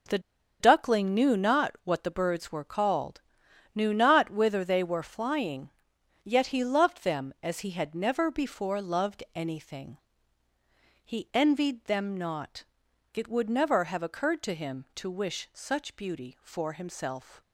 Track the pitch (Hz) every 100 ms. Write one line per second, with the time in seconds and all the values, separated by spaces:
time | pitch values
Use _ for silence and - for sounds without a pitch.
0 | - 202 - _ _ _ 220 320 - 220
1 | 190 202 277 208 202 277 277 - - 170
2 | 175 170 180 175 - 156 143 - 208 165
3 | 139 - _ _ _ - _ 214 214 208
4 | 247 311 - 202 220 202 180 185 175 170
5 | 156 - 233 302 190 135 139 _ _ _
6 | _ _ 196 240 254 269 247 285 339 -
7 | 185 143 135 - 170 170 196 175 151 165
8 | 208 269 330 285 277 - 190 202 190 175
9 | 202 202 - 170 165 160 - 143 135 151
10 | _ _ _ _ _ _ _ _ _ _
11 | _ 226 - 233 302 285 285 240 - 208
12 | 202 190 170 156 - - - _ _ _
13 | _ - 226 233 220 240 302 220 170 180
14 | 165 - 294 339 - 165 147 131 131 -
15 | 190 185 196 - - - - 285 - -
16 | 196 156 127 _ - - 156 156 180 -
17 | 143 131 - - _